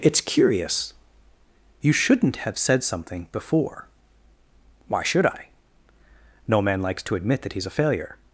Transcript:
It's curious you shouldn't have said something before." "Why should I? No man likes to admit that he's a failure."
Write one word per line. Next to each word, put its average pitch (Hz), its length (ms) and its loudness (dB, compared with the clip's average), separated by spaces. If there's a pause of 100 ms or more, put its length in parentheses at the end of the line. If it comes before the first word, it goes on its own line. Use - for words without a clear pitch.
It's - 200 4
curious - 720 0 (840)
you 147 140 4
shouldn't - 440 2
have - 200 -6
said 131 260 2
something 87 480 -6
before." - 560 -2 (1000)
"Why 92 160 -2
should 170 240 2
I? - 240 -4 (1000)
No 110 140 4
man 98 200 2
likes 95 220 -4
to 110 120 -4
admit 104 260 -2
that - 120 -8
he's 92 120 -6
a 95 40 -8
failure." 143 480 -2 (160)